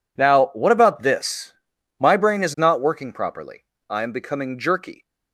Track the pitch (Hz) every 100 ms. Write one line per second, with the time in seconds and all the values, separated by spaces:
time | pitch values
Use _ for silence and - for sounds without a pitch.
0 | _ - 135 139 131 110 156 226 226 -
1 | 131 123 - - - _ _ _ _ _
2 | 135 196 208 208 180 143 160 147 143 160
3 | 131 - 92 - 69 - _ _ _ 104
4 | 117 120 - 143 131 127 127 185 - -
5 | _ _ _